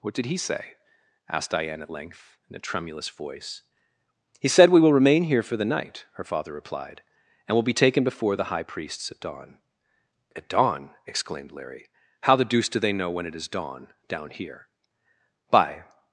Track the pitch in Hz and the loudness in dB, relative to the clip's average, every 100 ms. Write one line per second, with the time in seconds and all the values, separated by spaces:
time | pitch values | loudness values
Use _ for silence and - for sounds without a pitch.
0 | 104 117 123 180 - - - - _ _ | -6 -6 -4 -4 -4 -6 -8 -18 _ _
1 | _ _ _ 78 - 85 80 78 76 76 | _ _ _ -6 -4 -4 -4 -8 -10 -12
2 | 82 - - _ _ 90 - 90 82 78 | -14 -18 -20 _ _ -14 -8 -8 -6 -10
3 | - - 73 69 - - _ _ _ _ | -12 -12 -12 -12 -16 -18 _ _ _ _
4 | _ _ _ _ 139 - 175 175 160 139 | _ _ _ _ 2 8 10 10 8 8
5 | 139 151 170 127 - 113 107 151 - - | 6 4 4 0 0 -4 -2 -2 -6 -18
6 | - - - 80 80 73 - 69 69 - | -18 -14 -6 -6 -6 -12 -10 -10 -10 -16
7 | _ _ _ _ - 113 117 120 135 135 | _ _ _ _ 0 0 2 4 4 4
8 | 127 - 110 98 95 85 85 - 78 - | -2 -2 -2 -2 -4 -6 -6 -10 -12 -10
9 | - - 82 69 64 - _ _ _ _ | -12 -10 -12 -12 -18 -20 _ _ _ _
10 | _ _ _ - _ 95 123 71 69 _ | _ _ _ -18 _ 0 0 -2 -12 _
11 | - - - 76 69 71 65 65 - _ | -10 -8 -8 -10 -12 -16 -16 -16 -20 _
12 | _ _ - 131 117 120 - 113 104 98 | _ _ 2 4 4 2 0 -2 -2 -2
13 | 90 87 85 80 80 98 76 65 67 _ | -2 -4 -8 -10 -8 -8 -8 -12 -18 _
14 | _ 82 73 - 82 64 _ _ _ _ | _ -10 -10 -12 -12 -14 _ _ _ _
15 | _ _ _ _ _ 113 73 76 - _ | _ _ _ _ _ 4 4 -6 -18 _
16 | _ | _